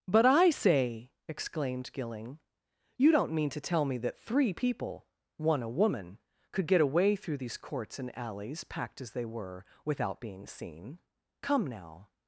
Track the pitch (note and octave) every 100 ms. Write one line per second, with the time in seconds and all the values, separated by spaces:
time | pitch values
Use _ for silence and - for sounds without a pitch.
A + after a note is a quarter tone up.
0 | - G#3+ A#3+ C#4+ F4+ - G#3 C#3+ B2 A2+
1 | A#2+ _ - D3 - D#3+ C3+ B2+ B2+ -
2 | A#2 A2 A2+ D#3 _ _ _ _ _ -
3 | C#4+ D4+ C3+ D#3+ D3 D3+ - E3+ C#3+ B2+
4 | A#2+ - - B3+ B3 E3+ B3 A#3+ A2 F2
5 | _ _ _ - D#3 C#3+ A#2 B2+ G#3 A#2+
6 | F2+ G2 _ _ _ - E3 F#3 C#3+ D3+
7 | G3 G3+ - C#3+ B2 - - C#3 A2 -
8 | B2 - A#2+ G2+ G#2+ D#3+ - E3+ A#2+ -
9 | B2 B2+ A#2 A2+ F#2 F#2 - _ - C#3+
10 | G#2 - A2 F#2+ G2+ - F#2 D#2 G2+ E3+
11 | _ _ _ _ - C#4 D#3 G#2+ E2 D#2+
12 | G#2 _